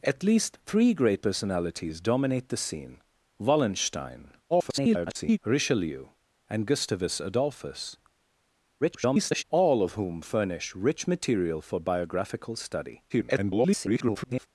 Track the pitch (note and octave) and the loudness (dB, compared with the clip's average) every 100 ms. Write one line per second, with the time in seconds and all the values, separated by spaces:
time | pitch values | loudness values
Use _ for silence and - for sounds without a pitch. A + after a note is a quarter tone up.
0 | - - F#3+ A3+ - - - G#3 A#3+ F3 | 0 0 4 2 2 -8 -2 4 4 6
1 | A#2 G2 G#2 F#2 G#2 F2+ F2 - E2 D#2+ | 4 4 0 0 -2 0 -2 -4 -8 -4
2 | G2+ B2+ C3+ B2+ B2+ - - D2+ B2+ - | 0 2 2 -2 -4 -6 -6 -8 -12 -18
3 | _ _ _ _ G#2 D3+ A#2 G2 - - | _ _ _ _ 2 4 4 0 -4 -4
4 | C2+ B1 - - _ F3 - - C#3 F2 | -8 -12 -20 -20 _ 0 0 0 2 2
5 | E2+ - - A3 G#2+ C#3+ - A#2+ E2 C2+ | 0 -4 0 0 2 0 2 0 0 -6
6 | C2+ _ _ _ _ A2 G#2 C#3+ - G2 | -12 _ _ _ _ -4 0 -2 0 -2
7 | F2+ - F2 G#2+ D3 - D2 - - - | -2 -4 -2 0 0 -4 -12 -10 -14 -16
8 | _ _ _ _ _ _ _ _ D#3+ - | _ _ _ _ _ _ _ _ -2 2
9 | B2 C#3 - - - E3 F#3 B2+ F2+ G#2+ | 2 2 2 -4 0 4 4 4 2 0
10 | F#2 E2+ - A2+ G2 E2+ - F#2 A2+ D#3+ | -4 -6 -2 0 0 -2 -8 -2 0 0
11 | - F3 - G#2+ F2 D#2+ - F#2+ E2 F2 | -2 -2 0 0 0 -2 -4 -4 0 -2
12 | E2+ F2+ G2 A2+ - A2+ - D#2+ A#2 A2+ | -2 -4 -4 -8 -8 -10 -6 -8 -8 -16
13 | _ A#2+ - - G2 G2 D#3 G#3 G2 A#2 | _ -2 2 0 2 2 2 2 0 0
14 | A#2+ G2+ - B2 - | 0 -2 -4 -6 -6